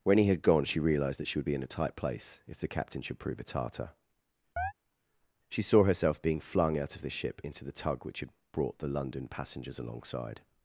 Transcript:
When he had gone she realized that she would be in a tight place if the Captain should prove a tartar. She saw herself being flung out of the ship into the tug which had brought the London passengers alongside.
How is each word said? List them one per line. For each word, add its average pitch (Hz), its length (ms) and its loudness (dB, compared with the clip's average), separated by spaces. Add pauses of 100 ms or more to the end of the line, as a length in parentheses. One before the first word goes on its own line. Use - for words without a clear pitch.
When 98 140 8
he 104 100 6
had 92 140 4
gone 78 240 6
she - 140 0
realized 73 400 2
that 73 100 -6
she - 120 -2
would 69 60 -2
be 73 120 0
in 67 80 -2
a 64 100 -8
tight 76 240 -2
place - 540 -6
if - 120 -14
the 82 80 -4
Captain - 320 -6
should - 200 -10
prove - 180 -4
a - 60 -12
tartar. - 460 -4 (1600)
She - 140 -2
saw 107 220 8
herself 82 360 2
being 78 200 0
flung 80 380 2
out 71 160 -4
of 78 80 -12
the 73 80 -6
ship - 320 -6
into 71 220 -10
the 69 80 -8
tug 69 320 -4
which - 160 -10
had 62 80 -8 (240)
brought 71 260 -2
the 76 100 -6
London 67 400 -4
passengers 65 500 -10
alongside. 58 640 -8 (220)